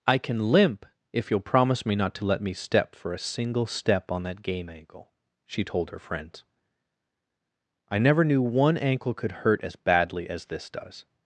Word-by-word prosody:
"I 130 - +6
can 115 -4 -2
limp 185 - +5 0.3
if 120 0 -3
you'll 105 - +2
promise 125 +5 +2
me 105 -2 +1
not 100 -2 -1
to 105 - -6
let 100 +1 +1
me 95 -2 -4
step - - 0
for 85 - -7
a 90 - -7
single 120 0 -2
step 100 -4 -1
on 90 0 -3
that 90 +2 -8
game 90 -3 -5
ankle," 80 -1 -19 0.3
she - - -4
told - - -3
her - - -12
friends. - - -9 1.5
"I 100 - 0
never 150 +8 +6
knew 145 -4 +3
one 135 +6 +3
ankle 130 -3 -1
could 110 -1 -5
hurt 110 -2 +1
as - - -7
badly 85 0 +1
as - - -8
this - - -9
does." - - -13
110 Hz, 190 wpm, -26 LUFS, 95-125 Hz, 1.5 s, I